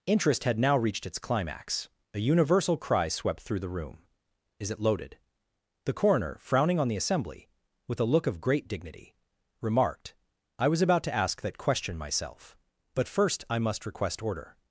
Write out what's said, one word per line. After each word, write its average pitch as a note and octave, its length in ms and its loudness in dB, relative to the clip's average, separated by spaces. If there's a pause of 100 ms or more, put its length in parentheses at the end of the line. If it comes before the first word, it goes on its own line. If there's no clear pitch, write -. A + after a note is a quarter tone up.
Interest F#3 380 2
had A#2 120 2
now C3+ 180 4
reached A2+ 300 0
its - 140 -8
climax. - 680 -4 (280)
A G#2 40 -2
universal E3 560 4
cry F#2 320 0
swept - 320 -2
through G#2 200 -4
the F2+ 160 -6
room, D2+ 260 -8 (580)
"Is G2+ 120 -6
it - 80 -6
loaded?" G2+ 400 0 (640)
The C#3 80 0
coroner, F#2 460 2
frowning D#3+ 400 2
on C3+ 80 2
the A2 100 0
assembly, F#2+ 520 -4 (380)
with A#2+ 120 -4
a A#2 120 2
look D#3+ 140 4
of F#2 160 -2
great C3+ 260 0
dignity, - 460 -10 (480)
remarked: A2 540 0 (420)
"I C3 120 2
was E3 120 2
about F3 220 4
to - 100 -4
ask G2+ 300 -2
that G2+ 160 -6
question G2+ 400 -2
myself, D2 580 -8 (380)
but B2+ 160 -2
first - 400 0
I A#2 80 0
must A2+ 300 -2
request F#2+ 340 -4
order." G2+ 360 -6 (140)